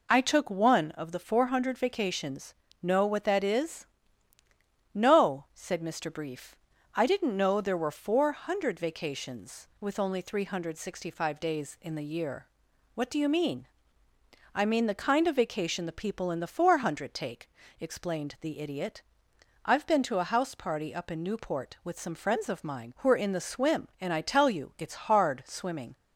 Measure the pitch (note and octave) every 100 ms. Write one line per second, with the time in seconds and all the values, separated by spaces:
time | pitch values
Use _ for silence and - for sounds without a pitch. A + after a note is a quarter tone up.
0 | - A#3+ C4 D4+ D4 F#3+ A3+ A#3 D#3 -
1 | E3 E3+ - A3 B3+ B3+ B3+ B3+ B3+ B3
2 | G3 - D3+ C3+ - _ _ _ F3 F#3
3 | G#3 G#3 G#3+ G3 G3 A3+ D#4+ - - _
4 | _ _ _ _ _ _ _ _ _ G3+
5 | A#3+ D#4+ G3+ C#3 - - - F3 E3 -
6 | E3 D#3 D3 B2+ - _ _ _ _ -
7 | A3+ G4 D4+ G3 F#3+ G#3 G3+ F3+ D#3 -
8 | - A#3 D4 C#4+ - G4 D4 E3+ E3 D#3+
9 | D#3+ C3+ - A#2+ F#2 - - _ G#3 G#3
10 | G3 F#3 - G#3 G3 F#3+ E3+ D#3+ - -
11 | E3+ - D#3+ D3 E3 D#3 C#3+ - E3+ D#3
12 | D3 E3 D#3 B2 - _ _ _ _ -
13 | B3+ D4 D4 E4 D#4 B2+ B2+ _ _ _
14 | _ _ _ _ - - G#3 A3+ A3+ G3
15 | - C#4+ E4+ C4+ A#3 - E3+ - E3+ -
16 | G#3 - F3+ E3+ E3+ - F4 D#4+ A3+ D3
17 | C#3 - C3+ A#2+ - _ - _ D#3+ -
18 | F3 D#3+ C#3+ - D#3+ C#3+ D3+ C#3 G3+ -
19 | _ _ _ _ _ _ - C4 - D4+
20 | B3 G3 F3 A3+ C4 - F#3+ D#3 D#3 D#3+
21 | - D#3+ F3 A3 - D3+ A#2+ - F3+ -
22 | F3+ D#3+ F#3+ A#3+ G4 F#3 D#3 C3+ A#2 -
23 | C4 A#3+ G3+ F#3 - - C#4 D#4 - _
24 | F#3 D#3+ - C#4 C#4+ F3+ B2 - D#3 -
25 | - G#3+ E3+ C3 - - F#3 D#3+ A#2 B2
26 | _